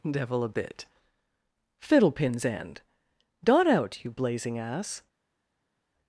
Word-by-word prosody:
Devil 125 -4 -2
a 115 - -3
bit. 105 - -8 1.0
Fiddlepin's 145 - +3
end! - - -6 0.6
Dot 310 +10 +6
out, 270 -10 +1
you 120 - -9
blazing 120 -1 -4
ass! 120 - -7
130 Hz, 100 wpm, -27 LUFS, 120-200 Hz, 1.0 s, Dot